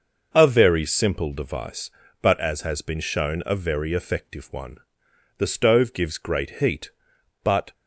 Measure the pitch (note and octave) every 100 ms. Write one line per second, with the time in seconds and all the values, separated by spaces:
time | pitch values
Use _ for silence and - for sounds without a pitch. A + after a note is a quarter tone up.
0 | _ _ _ D#3+ D3+ A#2+ G2 E2 D2+ -
1 | G#2+ F2 D#2+ C#2+ C2+ C2+ G1+ - - _
2 | _ _ G#2 F#2 E2 D2+ E2 D2+ - D#2+
3 | - F2 D2+ E2 - G2+ F2 D2 D#2 E2+
4 | - E2 _ - - C2+ B1+ - _ _
5 | _ _ _ _ F#2+ - A2+ A#2 B2 -
6 | E2 - - D2 C#2+ - C#3 C#2+ - _
7 | _ _ _ _ A2 G2 - _